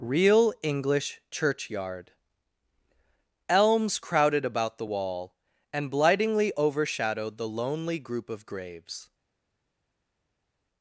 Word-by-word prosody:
Real 195 - +5
English 145 -1 -1
churchyard 95 - -4 1.3
elms 215 +3 +4
crowded 150 -3 +2
about 115 -2 -3
the 115 - -5
wall 95 -4 -6 0.4
and 145 -2 -4
blightingly 205 +8 +3
overshadowed 125 -8 -1
the 115 -1 -5
lonely 150 +9 -4
group 120 -5 -8
of 110 -1 -9
graves. 90 -3 -11
140 Hz, 90 wpm, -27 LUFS, 110-160 Hz, 1.3 s, Real